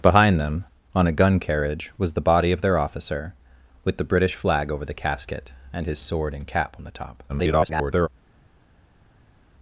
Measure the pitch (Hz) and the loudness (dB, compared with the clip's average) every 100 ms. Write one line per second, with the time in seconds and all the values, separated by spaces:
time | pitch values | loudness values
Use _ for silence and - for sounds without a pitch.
0 | 92 98 104 87 73 78 - _ _ 98 | 8 8 6 4 0 -4 -8 _ _ 0
1 | 85 76 95 92 - 76 73 76 - - | 0 4 4 4 0 -2 -2 -4 -10 -6
2 | 92 80 78 85 87 90 98 87 73 - | -4 -2 2 4 2 0 0 0 -2 -4
3 | - 73 80 - _ - _ - - - | -6 -6 -8 -16 _ -20 _ -6 -6 -4
4 | 76 92 90 - 95 76 73 73 76 76 | 0 2 2 0 0 0 -2 -6 -8 -6
5 | 76 73 - - - - - 85 82 78 | -6 -6 -8 -10 -12 -20 -12 -8 -4 -2
6 | - 82 78 71 71 85 76 - - - | 0 0 -4 -8 -4 -4 -4 -8 -18 -14
7 | - 60 - 69 78 78 - 78 71 90 | -16 -16 -8 -2 0 2 0 -2 0 0
8 | 82 _ _ _ _ _ _ _ _ _ | 0 _ _ _ _ _ _ _ _ _
9 | _ _ _ _ _ _ | _ _ _ _ _ _